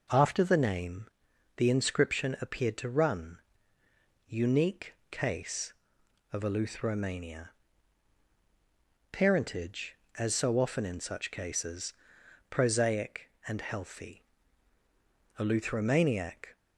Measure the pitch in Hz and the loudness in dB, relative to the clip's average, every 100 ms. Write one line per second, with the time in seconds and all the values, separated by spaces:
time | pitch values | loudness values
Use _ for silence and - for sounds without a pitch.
0 | - 127 147 - 185 175 117 92 87 92 | 4 6 6 4 4 4 4 0 -4 -8
1 | 110 _ _ _ _ - 123 131 - - | -14 _ _ _ _ 2 4 4 2 2
2 | 143 - 135 135 - - 120 110 123 127 | 2 2 -4 -6 -8 -2 -2 -2 -4 0
3 | 156 95 80 85 _ _ _ _ _ _ | 2 0 -8 -16 _ _ _ _ _ _
4 | _ _ _ 113 120 135 175 - - _ | _ _ _ 0 2 4 2 -2 -18 _
5 | _ - 131 85 - - - _ _ _ | _ -4 -2 -2 -8 -10 -10 _ _ _
6 | _ _ _ 104 104 104 110 - 113 104 | _ _ _ -4 -2 0 -2 -2 -4 -2
7 | 98 90 85 80 82 _ _ _ _ _ | -4 -4 -8 -12 -16 _ _ _ _ _
8 | _ _ _ _ _ _ _ _ _ _ | _ _ _ _ _ _ _ _ _ _
9 | _ - 196 185 - 92 87 - - - | _ 2 4 4 0 -6 -8 -10 -14 -16
10 | _ - 113 - 131 120 127 - 98 87 | _ -4 -2 2 2 4 2 0 -4 -6
11 | - 98 - - 90 - 85 87 - - | -8 -8 -8 -6 -6 -4 -6 -8 -10 -12
12 | - - - - _ - 123 113 117 107 | -20 -20 -20 -20 _ 2 2 4 2 2
13 | 104 - - _ - 107 - 104 90 - | -4 -10 -18 _ -8 -6 -6 -8 -8 -14
14 | 87 - _ _ _ _ _ _ _ _ | -16 -16 _ _ _ _ _ _ _ _
15 | _ _ _ - 107 110 - 113 110 147 | _ _ _ -4 0 2 0 -2 2 4
16 | 160 104 85 - - - _ | 4 0 -4 -10 -20 -20 _